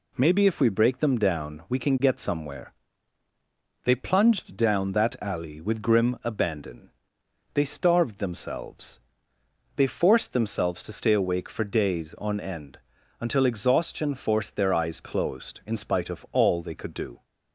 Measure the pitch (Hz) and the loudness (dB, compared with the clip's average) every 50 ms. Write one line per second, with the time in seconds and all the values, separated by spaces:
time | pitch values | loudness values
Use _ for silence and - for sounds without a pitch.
0 | _ _ _ - 127 160 180 202 202 196 - - 139 113 98 101 107 123 123 _ | _ _ _ 2 2 4 4 4 4 2 4 4 2 2 4 4 2 2 4 _
1 | - 143 131 113 104 95 87 80 76 76 76 76 - _ 123 131 - 147 135 127 | 0 0 2 2 2 0 0 0 -4 -8 -10 -12 -6 _ -6 -2 0 0 2 4
2 | 131 131 127 - - - 87 82 78 73 69 67 - - _ _ _ _ _ _ | 2 2 2 0 -2 -4 -2 -2 -4 -8 -10 -10 -12 -14 _ _ _ _ _ _
3 | _ _ _ _ _ _ _ _ _ _ _ _ _ _ _ _ _ 123 127 - | _ _ _ _ _ _ _ _ _ _ _ _ _ _ _ _ _ 0 0 0
4 | - - - 190 214 233 214 - - - 98 98 117 110 104 98 95 98 92 104 | 0 0 2 4 6 4 4 2 -4 -12 -2 0 2 2 2 2 0 0 2 2
5 | 107 117 - - - 101 92 85 82 78 76 78 82 101 113 110 101 113 113 113 | 0 0 -2 -6 -6 -6 -4 -4 -6 -8 -10 -6 -4 -4 -4 -2 2 4 4 4
6 | 117 120 123 - - 120 110 101 98 85 78 76 73 69 62 60 - - _ _ | 4 2 -2 -2 -6 -6 -2 -2 -2 -2 -2 -6 -10 -12 -14 -14 -20 -20 _ _
7 | _ _ _ _ _ _ _ _ _ _ _ 143 147 139 - - - 175 170 180 | _ _ _ _ _ _ _ _ _ _ _ 0 0 0 -2 0 2 4 4 4
8 | 165 120 101 - 101 90 87 - - 73 69 64 60 55 53 - - - - - | 2 0 -2 -6 -4 -4 -4 -6 -6 -6 -6 -8 -8 -10 -10 -12 -12 -12 -12 -16
9 | _ _ _ _ _ _ _ _ _ _ _ _ _ _ _ - 139 131 - - | _ _ _ _ _ _ _ _ _ _ _ _ _ _ _ 0 0 0 2 2
10 | - 185 220 226 - - - 123 113 104 - - 92 90 90 - - - 104 - | 4 4 4 4 2 0 0 0 0 0 0 0 0 -2 -2 -4 -8 -8 -8 -2
11 | - 120 107 104 95 90 90 92 90 - - - 110 101 107 113 104 98 90 85 | 2 2 2 2 2 0 -2 -2 -4 -6 -6 -6 -4 0 0 0 2 2 0 -2
12 | 80 76 - - 101 107 104 101 82 95 90 80 73 69 69 - _ _ _ _ | -4 -8 -10 -6 -4 -4 -2 -2 -4 -6 -6 -8 -8 -12 -18 -20 _ _ _ _
13 | _ _ _ _ 120 117 - 139 135 127 117 107 - 127 127 151 170 - - - | _ _ _ _ -6 -2 0 2 2 2 0 2 2 2 2 2 2 -2 -4 -4
14 | 156 147 139 - - - 107 107 104 - _ - 98 95 90 82 80 82 82 - | -2 -2 -2 -2 -2 0 0 0 0 -2 _ 0 0 2 2 0 0 -2 -4 -6
15 | - - - 98 87 76 67 65 - - - - _ 104 113 107 - - 101 92 | -6 -4 -2 -2 -2 -2 -4 -8 -12 -14 -14 -14 _ -6 -6 -6 -2 -2 -2 -2
16 | 85 - 87 - - _ - 131 117 101 90 85 85 87 80 - - 90 78 - | -2 -4 -8 -8 -10 _ 0 2 2 2 2 0 -4 -8 -8 -8 -10 -8 -6 -6
17 | 78 65 60 - _ _ _ _ _ _ | -8 -8 -10 -16 _ _ _ _ _ _